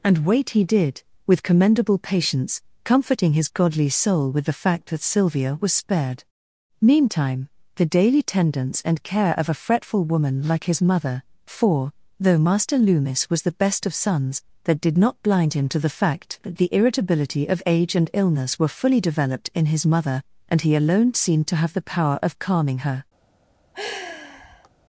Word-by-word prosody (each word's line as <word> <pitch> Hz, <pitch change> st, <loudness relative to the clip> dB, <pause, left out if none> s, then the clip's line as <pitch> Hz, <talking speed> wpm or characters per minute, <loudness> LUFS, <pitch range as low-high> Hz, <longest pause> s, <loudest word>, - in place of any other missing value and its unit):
And 185 Hz, -7 st, +3 dB
wait 240 Hz, +9 st, +1 dB
he 215 Hz, -3 st, +3 dB
did, 175 Hz, -, 0 dB, 0.2 s
with 185 Hz, -4 st, +4 dB
commendable 200 Hz, +3 st, +4 dB
patience, 160 Hz, -8 st, -2 dB, 0.2 s
comforting 245 Hz, -, +2 dB
his 155 Hz, 0 st, +1 dB
godly 155 Hz, -2 st, 0 dB
soul 140 Hz, -1 st, +1 dB
with 145 Hz, +1 st, -2 dB
the 155 Hz, -3 st, -3 dB
fact 175 Hz, -3 st, -2 dB
that 160 Hz, -2 st, -5 dB
Sylvia 150 Hz, -10 st, 0 dB
was 200 Hz, -4 st, +1 dB
spared 135 Hz, -10 st, -1 dB, 0.6 s
meantime 165 Hz, -, +3 dB, 0.3 s
the 180 Hz, -, +2 dB
daily 210 Hz, -, +3 dB
tendance 150 Hz, -, -1 dB
and 165 Hz, -1 st, -2 dB
care 195 Hz, -4 st, 0 dB
of 160 Hz, -, -2 dB
a 160 Hz, -, 0 dB
fretful 220 Hz, +2 st, -1 dB
woman 150 Hz, -4 st, -1 dB
like 165 Hz, -1 st, -1 dB
his 170 Hz, -2 st, -1 dB
mother; 165 Hz, -8 st, 0 dB, 0.2 s
for, 145 Hz, -, -1 dB, 0.3 s
though 185 Hz, -4 st, +3 dB
Master 200 Hz, -, +2 dB
Loomis 150 Hz, -, +2 dB
was 165 Hz, -3 st, -1 dB
the 175 Hz, -, -1 dB
best 195 Hz, +4 st, -1 dB
of 195 Hz, -, -3 dB
sons, 140 Hz, -9 st, -2 dB, 0.2 s
that 160 Hz, -3 st, 0 dB
did 165 Hz, 0 st, 0 dB
not 220 Hz, +7 st, +2 dB
blind 180 Hz, -7 st, +2 dB
him 140 Hz, -2 st, -1 dB
to 155 Hz, -, -2 dB
the 155 Hz, -1 st, -3 dB
fact 170 Hz, -9 st, -3 dB
that 180 Hz, -4 st, -11 dB
the 180 Hz, -1 st, +1 dB
irritability 180 Hz, -, +1 dB
of 185 Hz, +2 st, -2 dB
age 170 Hz, +1 st, +1 dB
and 165 Hz, -3 st, +2 dB
illness 160 Hz, -9 st, 0 dB
were 160 Hz, -, +3 dB
fully 255 Hz, -, +1 dB
developed 145 Hz, -7 st, -2 dB
in 160 Hz, -2 st, +1 dB
his 155 Hz, 0 st, -1 dB
mother, 155 Hz, -5 st, 0 dB, 0.3 s
and 165 Hz, -1 st, +2 dB
he 155 Hz, -2 st, +2 dB
alone 185 Hz, +12 st, +3 dB
seemed 155 Hz, -8 st, +1 dB
to 175 Hz, -, -1 dB
have 165 Hz, 0 st, -1 dB
the 190 Hz, -, -5 dB
power 150 Hz, -5 st, -1 dB
of 170 Hz, -, -3 dB
calming 160 Hz, -9 st, -1 dB
her. 135 Hz, 0 st, -5 dB
165 Hz, 175 wpm, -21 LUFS, 150-195 Hz, 0.6 s, with